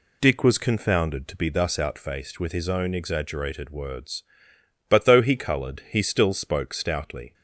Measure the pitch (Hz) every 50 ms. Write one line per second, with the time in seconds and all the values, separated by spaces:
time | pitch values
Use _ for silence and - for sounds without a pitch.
0 | _ _ _ _ - 135 123 - - 123 113 - - 127 117 107 - 113 95 87
1 | 82 80 71 67 67 - - - 85 80 73 87 87 85 - - 76 71 - -
2 | - 69 69 69 65 - - - 87 82 95 90 82 90 92 92 92 90 92 90
3 | 85 - 82 78 76 - - 73 71 71 71 - 71 67 73 73 71 67 65 64
4 | - - - - _ _ _ _ _ _ _ _ _ _ _ _ _ _ 104 107
5 | - 127 123 123 113 127 139 127 - - 76 69 65 65 69 - - - - 110
6 | 98 - - - 110 98 95 - - _ 78 73 67 - - - - 87 80 73
7 | 73 _ - 64 60 60 _ _